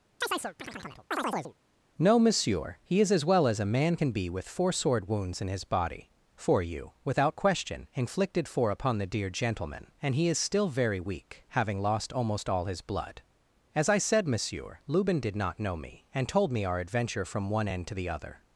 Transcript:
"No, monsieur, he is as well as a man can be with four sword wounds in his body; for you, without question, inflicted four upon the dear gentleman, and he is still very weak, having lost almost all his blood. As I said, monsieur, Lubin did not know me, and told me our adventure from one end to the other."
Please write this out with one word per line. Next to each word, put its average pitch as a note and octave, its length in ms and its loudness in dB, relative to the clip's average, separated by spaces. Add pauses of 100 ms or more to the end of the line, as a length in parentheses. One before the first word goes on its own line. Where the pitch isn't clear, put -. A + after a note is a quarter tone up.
(2000)
"No, G#3 200 6
monsieur, A2+ 640 2
he F#3 180 2
is G3 100 4
as D#3 140 4
well F3 220 6
as A2 120 2
a G#2 60 0
man C#3+ 320 2
can D3+ 160 0
be G2 180 -2
with F2+ 200 -6
four F3+ 240 0
sword A#2 340 0
wounds F#2+ 340 -2
in G2 60 -2
his F#2 160 -4
body; E2+ 480 -2 (240)
for A#2+ 260 2
you, E2 300 -6 (140)
without C#3+ 320 2
question, D#3 560 -2
inflicted D#3+ 560 -2
four A#2 220 2
upon A2+ 280 -2
the G2 80 -2
dear G2 240 -2
gentleman, G2 600 -4 (100)
and C3+ 140 0
he E3 100 2
is E3 100 2
still G3+ 300 0
very A#2 320 0
weak, F2+ 500 -8
having G#2 320 -2
lost G#2+ 320 0
almost A2+ 360 -2
all F#2 160 0
his F2+ 160 -6
blood. - 420 -6 (540)
As D#3 120 2
I G#3 100 4
said, G#3+ 280 2
monsieur, E2+ 640 -4
Lubin F3+ 320 2
did G#2 160 -2
not G2 240 -2
know F#2+ 160 -2
me, C2 360 -12
and C3 140 0
told G3+ 240 2
me A2 140 0
our F2+ 160 0
adventure G#2 440 -2
from G2+ 240 -4
one G#2+ 200 0
end F#2 220 -4
to - 60 -8
the F#2 140 -4
other." - 340 -8 (140)